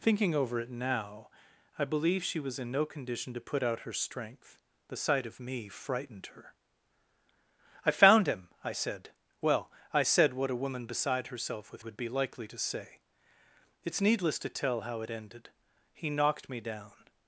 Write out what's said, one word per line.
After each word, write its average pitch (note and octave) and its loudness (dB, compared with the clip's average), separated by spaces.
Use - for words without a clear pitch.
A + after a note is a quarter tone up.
Thinking G#3 4
over B2 2
it A#2 -6
now, A#2+ -4
I D3+ 2
believe D#3+ 0
she - -4
was C3+ -4
in A#2+ -6
no D3 0
condition B2 -6
to A#2+ -4
put C#3 -2
out A#2 0
her A2 -8
strength. - -8
The B2+ -8
sight C3+ 0
of G#2+ -12
me B2 -6
frightened B2 -6
her. - -20
"I D#3+ 6
found G3+ 10
him. G2 -2
I A2+ -2
said G2+ -6
well, C#3 2
I D3 6
said C#3+ 6
what C3 0
a B2 0
woman C3 -4
beside B2+ 0
herself A2+ -6
with A2+ -12
would A2 -10
be A#2+ -4
likely B2+ -2
to A#2 -12
say. - -6
It's - -4
needless G3 4
to - -4
tell B2 -2
how A2+ -4
it A2 -6
ended. A2+ -10
He D#3 -6
knocked D3 0
me B2+ -6
down. G#2+ -8